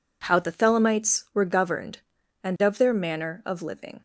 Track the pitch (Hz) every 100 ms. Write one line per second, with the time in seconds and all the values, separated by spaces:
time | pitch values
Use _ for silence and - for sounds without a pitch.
0 | _ _ - 180 170 - 226 226 220 214
1 | 220 - - 208 185 185 190 160 - -
2 | _ _ _ _ 190 180 208 208 254 220
3 | 170 160 160 180 - 175 156 - - -